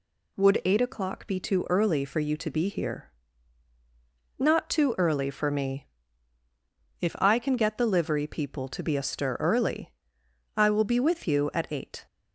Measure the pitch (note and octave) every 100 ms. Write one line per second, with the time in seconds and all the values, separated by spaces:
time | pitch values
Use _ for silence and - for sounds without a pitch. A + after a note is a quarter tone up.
0 | _ _ _ - G3 F#3+ F#3 G#3 B3 -
1 | F#3+ - - F#3 - F#3 - F#3+ G#3+ D3
2 | C#3 D#3 D3+ D3+ D3+ D3+ F#3+ - A#2+ A#2
3 | - _ _ _ _ _ _ _ _ _
4 | _ _ _ - C#4+ D#4+ - - C#4+ -
5 | F3 C#3+ C#3 - D3 D3 C3+ C#3 _ _
6 | _ _ _ _ _ _ _ _ _ _
7 | E3+ - G3 A#3 C#4 B3 G#3+ - A#3 F#3
8 | D#3+ D3 D3 - C#3 - C3+ - D#3 C#3+
9 | - - C#3 B2 D3+ A#3 F#3+ - - _
10 | _ _ _ _ _ - G#3+ G#3 G#3 A#3+
11 | C#4 F4 - C#3+ D3 - - C#3+ - -
12 | - _ _